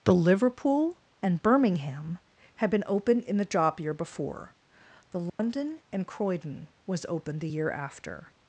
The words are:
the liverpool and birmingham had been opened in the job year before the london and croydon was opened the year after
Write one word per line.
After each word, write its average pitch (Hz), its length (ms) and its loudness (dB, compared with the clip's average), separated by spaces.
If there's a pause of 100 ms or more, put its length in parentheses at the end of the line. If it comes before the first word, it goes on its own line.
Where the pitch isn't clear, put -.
the 196 120 8
liverpool 247 800 4 (240)
and 175 220 0
birmingham 165 720 2 (380)
had 214 160 0
been 208 160 2
opened 233 380 2
in 208 120 0
the 202 80 0
job 160 340 2
year 156 140 -4
before - 600 -8 (560)
the 185 80 -4
london 240 580 -4 (160)
and 190 140 -4
croydon 170 640 -6 (180)
was 185 200 -4
opened 156 320 -6
the 160 80 -6
year 156 240 -2
after - 640 -10 (160)